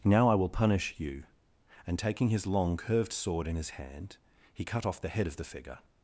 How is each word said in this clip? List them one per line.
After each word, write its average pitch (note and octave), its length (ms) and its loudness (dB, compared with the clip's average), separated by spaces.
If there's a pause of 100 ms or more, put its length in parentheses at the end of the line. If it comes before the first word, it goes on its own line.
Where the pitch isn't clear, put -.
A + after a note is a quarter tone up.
Now G#2+ 260 6
I A2 60 6
will F#2+ 140 2
punish G#2 480 2
you," C#2 280 -8 (600)
and F2 140 -2
taking G#2+ 300 0
his G#2+ 180 0
long, F#2 280 2
curved A2 380 0
sword E2 340 -2
in E2 80 -2
his D#2+ 160 -6
hand C#2+ 460 -12 (340)
he - 140 -8
cut A2 220 -4
off F#2+ 160 -2
the F2 100 -6
head G#2 140 0
of D2+ 100 -6
the - 80 -8
figure. C2 360 -12 (240)